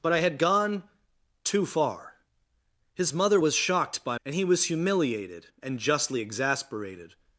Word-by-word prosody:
But 165 Hz, 0 st, +1 dB
I 170 Hz, -, +4 dB
had 170 Hz, -3 st, +1 dB
gone 200 Hz, +4 st, +2 dB, 0.6 s
too 200 Hz, -2 st, +1 dB
far; 155 Hz, -3 st, -3 dB, 0.8 s
his 180 Hz, -5 st, -1 dB
mother 200 Hz, +4 st, +4 dB
was 155 Hz, -5 st, +3 dB
shocked 180 Hz, -1 st, +1 dB
by 120 Hz, -2 st, -3 dB
and 140 Hz, +3 st, -7 dB
he 190 Hz, +1 st, 0 dB
was 180 Hz, -1 st, +4 dB
humiliated 155 Hz, -, -1 dB, 0.2 s
and 130 Hz, -1 st, -6 dB
justly 145 Hz, 0 st, +1 dB
exasperated. 110 Hz, -6 st, -4 dB
155 Hz, 145 wpm, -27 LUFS, 130-180 Hz, 0.8 s, I